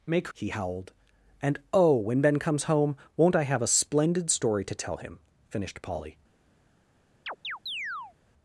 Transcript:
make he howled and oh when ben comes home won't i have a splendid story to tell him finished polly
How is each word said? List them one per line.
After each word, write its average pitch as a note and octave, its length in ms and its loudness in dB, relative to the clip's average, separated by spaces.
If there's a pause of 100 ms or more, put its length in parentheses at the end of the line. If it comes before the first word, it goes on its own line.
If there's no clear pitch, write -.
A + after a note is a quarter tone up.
make E3+ 260 0
he G#2 180 -6
howled F#2 420 -6 (500)
and C#3+ 160 0 (160)
oh E3+ 220 6
when A#2+ 260 2
ben D3 160 4
comes D3 260 0
home D3 320 2 (200)
won't F3 200 4
i D#3+ 60 4
have C3 200 0
a A2+ 60 0
splendid D#3+ 640 2
story G#2 340 0
to - 100 -8
tell - 240 -6
him E2+ 220 -16 (300)
finished - 320 -6
polly D#2 360 -8 (2250)